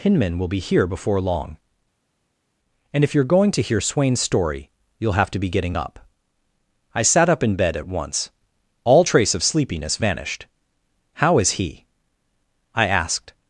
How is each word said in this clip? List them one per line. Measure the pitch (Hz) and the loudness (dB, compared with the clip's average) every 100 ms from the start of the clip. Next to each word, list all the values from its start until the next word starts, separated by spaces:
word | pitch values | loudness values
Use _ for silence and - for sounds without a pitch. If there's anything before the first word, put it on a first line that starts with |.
Hinman | 202 190 95 85 | 2 2 0 -2
will | 90 | -2
be | 98 | -4
here | - 185 90 | 0 0 2
before | 95 - 98 | -2 -2 0
long, | 92 85 - 78 _ _ _ _ _ _ _ _ _ _ _ _ _ | 0 -4 -6 -16 _ _ _ _ _ _ _ _ _ _ _ _ _
and | 147 | 0
if | 147 | 2
you're | 151 | 2
going | 131 180 202 | 2 4 4
to | - | 0
hear | 120 107 | 0 -2
Swain's | - - 135 123 | 0 0 0 0
story, | - 113 82 69 - _ _ _ | 0 0 0 -4 -12 _ _ _
you'll | 110 | -2
have | 98 95 | 0 0
to | 95 | -2
be | 95 | -2
getting | 95 87 85 | -2 -2 -4
up." | 67 - - _ _ _ _ _ _ _ _ | -6 -12 -20 _ _ _ _ _ _ _ _
I | 117 | -2
sat | 117 170 170 | 2 2 2
up | 165 | 2
in | 117 | 0
bed | 92 90 78 | 2 0 -2
at | 80 | -6
once, | 90 71 - - _ _ _ _ _ | -6 -6 -8 -8 _ _ _ _ _
all | - 147 | 4 4
trace | 175 147 101 | 6 2 2
of | 92 | 0
sleepiness | - 160 135 85 76 - | -2 -2 -2 -4 -6 -2
vanished. | 110 85 - - - _ _ _ _ _ _ | -2 -4 -8 -12 -16 _ _ _ _ _ _
"How | - 156 156 | -2 2 2
is | 95 | 2
he?" | - 87 - _ _ _ _ _ _ _ _ _ | -2 -6 -8 _ _ _ _ _ _ _ _ _
I | - 101 | -2 0
asked. | 95 82 - - _ | 0 -2 -8 -10 _